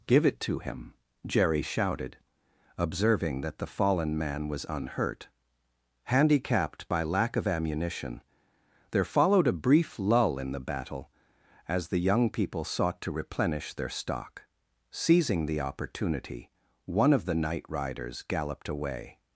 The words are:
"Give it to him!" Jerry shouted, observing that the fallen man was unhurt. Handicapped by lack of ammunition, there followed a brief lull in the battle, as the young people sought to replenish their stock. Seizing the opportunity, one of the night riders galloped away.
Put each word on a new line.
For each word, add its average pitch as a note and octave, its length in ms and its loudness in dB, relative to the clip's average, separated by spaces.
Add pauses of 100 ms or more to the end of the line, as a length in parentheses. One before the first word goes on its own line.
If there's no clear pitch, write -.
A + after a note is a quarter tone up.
"Give D3 180 6
it C3+ 160 2
to E2 180 -2
him!" A#1+ 340 -10 (340)
Jerry E2+ 340 2
shouted, D2+ 560 -4 (600)
observing E2+ 640 2
that D2+ 180 -6
the D#2+ 80 -4
fallen F2 500 0
man D2+ 300 -2
was D2 220 -4
unhurt. D2+ 600 -4 (760)
Handicapped C3 840 2
by E2 140 0
lack F#2+ 340 0
of G2 100 0
ammunition, D#2+ 760 -2 (680)
there F#2+ 140 4
followed F3 420 4
a F2 140 0
brief D3 380 4
lull G2+ 400 4
in C2+ 140 -4
the C2+ 80 -4
battle, C2+ 500 -6 (560)
as F2+ 220 -2
the F#2+ 100 0
young G2+ 300 2
people F2+ 340 -2
sought - 380 -2
to - 100 -4
replenish D#2 640 -2
their C2 160 -6
stock. - 540 -8 (460)
Seizing B2+ 580 2
the D2+ 140 -2
opportunity, C#2 880 -4 (360)
one A2+ 280 4
of G#2 120 2
the E2+ 100 0
night D#2+ 320 0
riders C2 560 -6
galloped D2+ 460 -4
away. C#2 500 -6 (180)